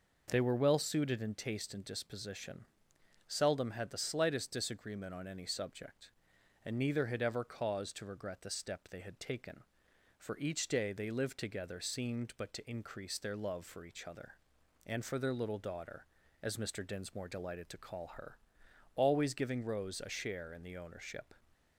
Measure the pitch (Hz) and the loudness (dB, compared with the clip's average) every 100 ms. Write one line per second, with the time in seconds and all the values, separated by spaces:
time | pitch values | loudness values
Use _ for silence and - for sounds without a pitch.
0 | _ _ - 123 123 123 143 151 - 156 | _ _ 2 4 6 6 8 6 6 2
1 | 143 120 110 104 131 107 - 101 95 101 | 4 2 0 -2 -2 -2 -4 -6 -6 -6
2 | - 101 104 95 - - - _ _ _ | -6 -8 -6 -6 -8 -10 -14 _ _ _
3 | _ - - - 147 143 120 110 113 123 | _ -20 -8 6 6 8 2 0 -4 -2
4 | - 151 160 135 - 127 - 110 107 101 | -2 4 4 4 0 -2 -2 -4 -4 -4
5 | 95 90 95 95 87 - 92 - - - | -4 -4 -6 -6 -4 -2 -4 -6 -14 -14
6 | - _ _ - _ _ - 117 135 147 | -20 _ _ -20 _ _ -2 2 4 4
7 | 123 120 117 120 120 - 113 101 101 - | 4 4 2 2 -2 0 2 2 0 -6
8 | 101 98 104 92 101 - - 92 - 90 | -8 -6 -6 -6 -6 -6 -4 -6 -6 -10
9 | 92 - - 127 - - - _ _ _ | -10 -10 -4 -4 -4 -14 -18 _ _ _
10 | _ _ - 113 147 160 - 131 104 95 | _ _ -8 -2 0 0 4 4 4 0
11 | 107 117 135 - 113 98 90 90 - - | 0 2 0 0 -4 -4 -4 -4 -4 0
12 | 120 120 117 - 104 - - 117 - - | 0 0 -2 -4 -6 -6 -4 -6 -4 -8
13 | 95 - 107 104 104 90 85 87 85 - | -6 -4 -2 0 0 -2 -6 -12 -10 -10
14 | - 87 - - _ _ _ _ - 113 | -10 -10 -14 -16 _ _ _ _ -2 -2
15 | - 135 131 127 110 107 104 87 85 - | 0 0 2 2 0 0 -2 -4 -6 -12
16 | - _ - _ 110 104 104 - 92 98 | -16 _ -20 _ -2 0 -2 -2 -4 -4
17 | 92 101 90 95 90 87 85 - - 90 | -4 -6 -4 -4 -4 -6 -8 -12 -8 -8
18 | 82 - - - _ _ - - - - | -6 -8 -12 -16 _ _ -20 -20 -6 6
19 | 135 147 147 131 127 127 113 107 95 92 | 8 8 4 2 0 2 0 0 0 -4
20 | - - 117 92 82 85 90 90 85 - | -4 -2 -2 -2 -6 -8 -8 -8 -8 -10
21 | - - - - - _ _ | -8 -8 -10 -20 -20 _ _